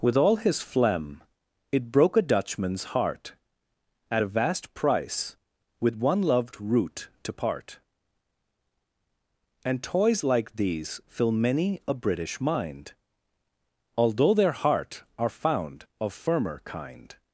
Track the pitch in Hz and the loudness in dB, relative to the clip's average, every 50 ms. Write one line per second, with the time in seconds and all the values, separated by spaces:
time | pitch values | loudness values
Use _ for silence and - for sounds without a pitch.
0 | - 120 113 135 147 196 226 214 - 202 156 - - - - 131 123 110 95 82 | 2 4 4 6 4 4 4 4 2 0 0 0 -6 -2 2 4 4 4 2 0
1 | 76 73 73 73 - _ _ _ _ _ _ _ _ _ - 135 123 117 117 139 | -4 -8 -12 -16 -20 _ _ _ _ _ _ _ _ _ -2 -2 -2 2 4 6
2 | 151 185 - 233 190 139 120 98 95 - - - 95 92 92 92 - - - 131 | 6 6 4 0 2 4 2 2 2 -2 -4 -4 -2 -2 -2 -4 -6 -2 0 0
3 | 110 85 69 - _ - - _ _ _ _ _ _ _ _ _ _ _ _ _ | 0 0 -2 -4 _ -20 -20 _ _ _ _ _ _ _ _ _ _ _ _ _
4 | _ _ 113 113 107 98 98 113 117 151 185 - - - _ - - 147 123 87 | _ _ 0 0 0 0 0 0 0 0 -2 -4 -8 -14 _ -2 2 2 2 2
5 | 69 - - - - - - _ _ _ _ _ _ _ _ _ 117 117 113 110 | 0 -4 -8 -8 -10 -10 -14 _ _ _ _ _ _ _ _ _ -2 -2 0 2
6 | 117 135 175 208 196 160 127 123 120 120 - - 104 104 117 120 95 80 _ - | 0 0 2 2 2 2 2 2 0 -4 -10 -10 -4 0 2 2 0 0 _ -14
7 | - - _ _ _ - - - - 113 87 - - - - _ _ _ _ _ | -16 -16 _ _ _ -12 -8 -4 -4 -4 -4 -4 -10 -18 -20 _ _ _ _ _
8 | _ _ _ _ _ _ _ _ _ _ _ _ _ _ _ _ _ _ _ _ | _ _ _ _ _ _ _ _ _ _ _ _ _ _ _ _ _ _ _ _
9 | _ _ _ _ _ _ _ _ _ _ _ _ _ 127 131 127 - - - 180 | _ _ _ _ _ _ _ _ _ _ _ _ _ -4 -4 -4 -4 -4 0 2
10 | 202 226 233 - - 135 127 120 107 - - 107 101 92 85 80 78 - - - | 2 2 2 0 0 2 2 2 0 -4 -4 -2 0 0 0 -2 -6 -10 -12 -16
11 | _ _ - - 120 113 113 110 113 120 131 151 175 196 196 - _ - 139 123 | _ _ -2 0 0 2 2 2 2 2 2 0 0 -2 -4 -4 _ -6 -6 -2
12 | - 107 90 82 82 - - - 127 143 165 143 92 80 69 69 73 - - _ | 0 -2 0 0 -4 -8 -6 -4 -4 -2 -2 -2 -4 -6 -10 -12 -16 -20 -20 _
13 | _ _ _ _ _ _ _ _ _ _ _ _ _ _ _ _ _ _ _ - | _ _ _ _ _ _ _ _ _ _ _ _ _ _ _ _ _ _ _ 0
14 | 120 117 104 110 139 180 220 208 202 175 127 - - 147 135 85 69 _ - - | 2 2 4 4 4 4 4 4 2 2 0 0 0 0 0 0 -2 _ -14 -20
15 | - _ _ - 117 113 - - - 160 151 104 82 73 67 - - _ _ _ | -20 _ _ -4 -4 -4 -4 -2 -2 -2 0 0 -4 -6 -10 -16 -20 _ _ _
16 | 110 101 - - - 165 170 160 113 85 73 73 _ - - 82 73 65 - - | -6 -6 -6 -6 -4 -2 0 0 -2 -4 -6 -10 _ -12 -12 -12 -12 -12 -16 -20
17 | 58 - - _ _ _ | -20 -20 -20 _ _ _